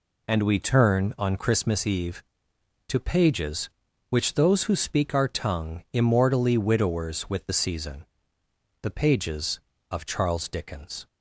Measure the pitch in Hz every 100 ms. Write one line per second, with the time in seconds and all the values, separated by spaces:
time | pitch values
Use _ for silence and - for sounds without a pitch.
0 | _ _ - 110 104 101 - 135 110 95
1 | 98 - 98 95 - 113 - 107 107 92
2 | 87 - _ _ _ _ _ _ - 131
3 | - 180 165 - 76 76 - _ _ _
4 | _ 123 - - 165 196 - 196 - 147
5 | 147 139 135 - 113 87 80 85 - 120
6 | 117 117 127 127 123 120 101 110 98 85
7 | 80 80 - 95 - - - 82 78 69
8 | - _ _ _ _ _ _ _ 107 -
9 | 151 127 - 78 78 - _ _ _ 85
10 | - - 90 85 - 85 - 76 73 -
11 | - _